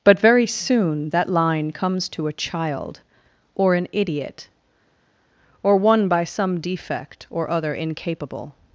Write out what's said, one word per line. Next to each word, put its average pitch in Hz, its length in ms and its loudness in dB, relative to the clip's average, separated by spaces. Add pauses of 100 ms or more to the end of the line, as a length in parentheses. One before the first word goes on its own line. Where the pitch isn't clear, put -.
But 196 160 8
very 233 280 6
soon 160 640 0
that 170 200 0
line 160 440 0
comes 185 380 -4
to 151 180 -4
a 151 40 -4
child 151 680 -6 (540)
or 190 200 4
an 175 180 0
idiot, 170 560 -4 (1160)
or 202 140 4
one 208 320 4
by 175 160 2
some 185 340 -2
defect 156 720 -8
or 165 200 -6
other 156 240 -2
incapable. 147 840 -8 (200)